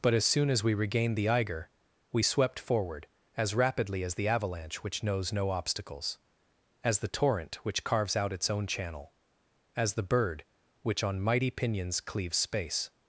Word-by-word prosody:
But 120 - +5
as 110 -2 +5
soon 145 -1 +5
as 125 -6 +3
we 115 -1 +4
regained 110 +2 +1
the 105 0 +1
Eiger, 110 -9 +1 0.4
we 115 -2 +2
swept 130 +2 +3
forward 105 -9 -2 0.3
as 110 -3 0
rapidly 115 -6 +1
as 90 -1 -3
the 105 - -1
avalanche 90 -9 -2
which 105 +1 -4
knows 95 -1 -1
no 100 -2 0
obstacles, 85 -5 -3 0.6
as 115 -4 +3
the - - -3
torrent 110 - 0
which - - -1
carves 105 -4 +1
out 100 -1 0
its 90 +3 +1
own 105 -1 -1
channel, 85 -7 -5 0.6
as 115 -4 +1
the 110 - -2
bird 95 -7 +1 0.4
which - - 0
on 100 -1 -1
mighty 120 +4 +3
pinions 100 -9 -1
cleaves 90 -6 -2
space. - - 0
105 Hz, 175 wpm, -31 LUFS, 95-115 Hz, 0.6 s, But